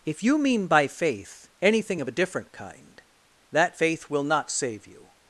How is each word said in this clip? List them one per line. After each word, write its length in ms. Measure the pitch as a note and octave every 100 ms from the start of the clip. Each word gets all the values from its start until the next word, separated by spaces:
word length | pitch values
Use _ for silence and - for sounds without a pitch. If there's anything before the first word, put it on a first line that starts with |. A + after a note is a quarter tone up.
If 200 | - D3+
you 160 | A3 D#4
mean 260 | C#4 A#3
by 220 | F3+ D#3 C#3
faith 600 | - E3 G#2+ F#2+ - - _
anything 400 | G3+ A3 - F3+
of 80 | B2+
a 60 |
different 400 | A#2 F3+ B2+ G2+
kind, 500 | - G2 D2+ - - _ _ _ _ _
that 300 | D3 E3+ -
faith 320 | E3 D#3+ -
will 140 | D3
not 280 | C#3+ D#3 -
save 340 | - C3 G#2+ -
you. 260 | - - _